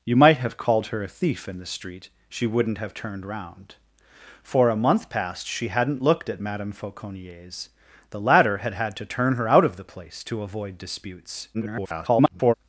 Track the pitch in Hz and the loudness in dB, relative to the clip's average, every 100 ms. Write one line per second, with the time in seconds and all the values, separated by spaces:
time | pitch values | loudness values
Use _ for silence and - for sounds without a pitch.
0 | - 120 147 139 120 - - 110 104 110 | 2 8 8 8 -2 -2 2 2 0 -6
1 | 98 - 175 - - 90 90 - 92 90 | -8 -2 -2 -2 -8 -12 -12 -12 -12 -14
2 | - _ _ - 120 113 113 107 107 - | -18 _ _ -4 -2 0 0 -4 -8 -10
3 | 110 98 95 107 87 87 95 - _ _ | -10 -8 -8 -10 -10 -16 -20 -20 _ _
4 | _ - - - - 135 120 107 123 208 | _ -20 -20 -20 0 4 6 6 4 2
5 | - 110 90 90 - - 117 110 127 143 | 0 -4 -4 -8 -10 -6 -2 0 0 2
6 | 135 165 - 98 104 104 101 101 104 - | 2 2 -2 -6 -6 -6 -8 -8 -12 -10
7 | 104 95 90 87 90 - - _ _ - | -12 -12 -14 -18 -16 -16 -16 _ _ -20
8 | _ 107 107 165 120 98 117 92 110 - | _ -4 4 4 4 0 -4 -4 -6 -6
9 | 101 - 127 123 113 151 160 90 92 - | -10 -2 0 0 4 6 4 -4 -16 -16
10 | 87 - - 113 104 107 101 90 87 - | -16 -16 -8 -8 -6 -8 -8 -10 -12 -12
11 | 98 90 - - - 110 107 107 95 80 | -12 -14 -16 -16 -10 -8 -6 -8 -8 -6
12 | 82 117 - - 123 117 | 2 4 4 4 2 2